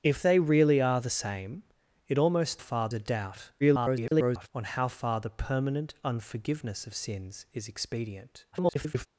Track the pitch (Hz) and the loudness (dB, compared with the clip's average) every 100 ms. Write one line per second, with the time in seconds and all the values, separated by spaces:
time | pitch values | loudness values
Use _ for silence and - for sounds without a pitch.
0 | 156 139 185 185 156 151 151 139 127 127 | 2 2 4 4 6 6 8 6 4 2
1 | 120 - 107 98 95 160 - _ _ _ | 0 -4 -4 -8 -10 -12 -16 _ _ _
2 | _ 143 165 175 160 - - 117 110 117 | _ 2 4 2 0 -4 -4 -2 -2 -4
3 | 107 117 95 - - _ 143 139 123 127 | -2 -4 -4 -10 -20 _ 4 4 2 -2
4 | 117 156 123 120 - 123 107 - 127 - | 2 2 2 -2 -6 -10 -6 -2 -2 -2
5 | 120 113 110 - - 131 139 143 156 - | -4 -4 -6 -8 -2 -2 0 -4 -6 -8
6 | 139 117 - 117 123 151 123 98 - - | -6 -6 -6 -8 -4 -4 -6 -10 -10 -10
7 | - 101 95 - - 117 107 - - 117 | -8 -8 -10 -14 -12 -12 -12 -10 -6 -6
8 | 113 98 101 - _ - 175 139 151 127 | -6 -10 -16 -20 _ 0 0 0 -4 -6
9 | - | -6